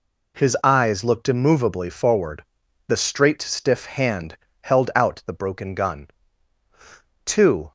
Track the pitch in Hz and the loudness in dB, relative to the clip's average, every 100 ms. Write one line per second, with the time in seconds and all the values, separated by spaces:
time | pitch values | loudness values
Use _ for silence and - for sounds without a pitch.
0 | _ _ _ - 139 - 135 135 117 98 | _ _ _ -2 0 2 2 2 2 0
1 | 120 113 - 123 139 160 117 90 87 - | 0 0 0 0 2 2 0 -2 -8 -2
2 | 127 110 80 73 _ _ _ _ - 110 | 0 0 -2 -10 _ _ _ _ -4 -2
3 | - - 143 151 - - 143 120 - - | -2 2 2 2 -8 -4 -2 -2 -4 -4
4 | 127 98 80 - _ _ - 131 127 123 | -2 -2 -8 -16 _ _ 0 2 2 2
5 | 113 - - 85 98 92 95 95 95 73 | 2 -2 -14 -6 -6 -6 -8 -4 -4 -4
6 | 69 _ _ _ _ _ _ _ - - | -16 _ _ _ _ _ _ _ -20 -20
7 | _ _ - - 196 95 76 | _ _ -4 4 4 4 -4